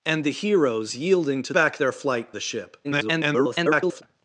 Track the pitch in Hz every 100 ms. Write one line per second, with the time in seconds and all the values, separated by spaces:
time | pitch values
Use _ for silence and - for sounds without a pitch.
0 | 160 160 147 - 208 196 139 113 110 120
1 | 165 185 139 135 123 156 156 - 135 -
2 | 139 123 113 104 - 113 87 - 143 143
3 | - 165 151 147 147 170 170 151 185 -
4 | - _